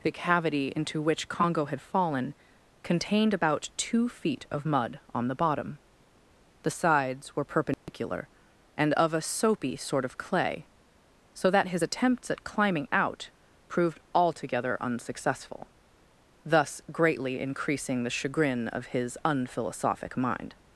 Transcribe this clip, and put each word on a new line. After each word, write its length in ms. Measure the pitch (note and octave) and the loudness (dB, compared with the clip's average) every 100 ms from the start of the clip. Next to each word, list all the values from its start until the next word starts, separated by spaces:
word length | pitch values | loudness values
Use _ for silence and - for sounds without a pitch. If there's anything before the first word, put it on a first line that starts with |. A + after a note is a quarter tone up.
The 80 | E3 | 0
cavity 600 | - F3 F3 D#3+ C#3+ C3+ | 0 2 4 4 0 0
into 280 | - D3+ D#3 | -2 -2 0
which 260 | D3+ D3+ - | 0 0 -4
Congo 380 | - E3+ E3 C#3+ | 0 2 2 -2
had 160 | C#3+ | -6
fallen 520 | - F#3 F3 C3+ C3+ - _ _ _ _ | -2 0 2 0 -4 -8 _ _ _ _
contained 520 | - E3+ - G#3+ A3 | -2 -2 2 2 2
about 360 | F#3+ D#3+ D3+ - - | 2 2 2 -2 -8
two 320 | - A#3 A#3+ | -2 0 0
feet 380 | - E3+ B2+ - | -2 -4 -4 -6
of 160 | D3 D3 | -4 0
mud 340 | C#3+ A#2 - - | 0 0 -6 -8
on 140 | B2+ A#2+ | -4 -2
the 80 | C3 | 0
bottom. 440 | E3 C#3 - D3+ _ _ _ _ _ _ _ _ | 0 0 -4 -12 _ _ _ _ _ _ _ _
The 80 | D#3+ | -6
sides 680 | - F3 D3 C3 C3 - - | 0 4 4 4 -6 -6 -6
were 80 | |
perpendicular, 880 | C#3 E3 C#3+ C3+ - - A#2+ F2+ - _ _ _ _ - | 0 0 0 -4 -6 -8 -6 -6 -8 _ _ _ _ 0
and 160 | D3+ | 2
of 180 | - E3 | 4 4
a 100 | D#3+ | 2
soapy 540 | - - A3 G#3+ C3+ - | -2 0 0 2 -2 -6
sort 300 | - C#3 B2+ | -2 -2 -2
of 100 | - | -8
clay, 500 | - F3+ A2 - - _ _ _ _ _ _ | -2 0 0 -4 -12 _ _ _ _ _ _
so 160 | - F#3+ | 0 4
that 180 | G3 F3+ | 4 2
his 160 | E3+ | 0
attempts 480 | D#3+ - B3+ B3 - | -2 2 2 2 -2
at 140 | - | -6
climbing 440 | - - G#3 E3 - | -4 0 2 2 0
out 400 | G3 D3+ - - _ _ _ _ | 0 0 -4 -14 _ _ _ _
proved 300 | - E3+ - _ | 0 0 -2 _
altogether 600 | F3 F3 - C3+ B2 B2+ A#2 | 4 4 0 -4 -2 0 -2
unsuccessful, 840 | B2 A#2 - - D3+ C3 - - - _ _ _ _ _ _ _ | -2 -4 -6 -4 -2 -2 -8 -14 -16 _ _ _ _ _ _ _
thus 380 | D#3 D#3 C#3 - - | 2 2 2 -6 -10
greatly 480 | D#3 E3 C#3 C3 C3 | 2 2 2 -4 -4
increasing 640 | C3+ C#3 - C#3 - B2+ | -4 -4 -2 -2 -2 -2
the 80 | A#2+ | -2
chagrin 580 | - C#3 C#3+ D3 B2 A2+ | -4 -2 2 2 2 -2
of 180 | A#2+ B2 | -6 -4
his 300 | C3 B2 - | -4 -4 -2
unphilosophic 920 | E3 C#3 B2 - G2+ - B2 F#2+ - - | 0 0 -2 -4 -4 -2 -2 -2 -4 -2
mind. 400 | B2+ G2 - - _ | -2 -2 -8 -16 _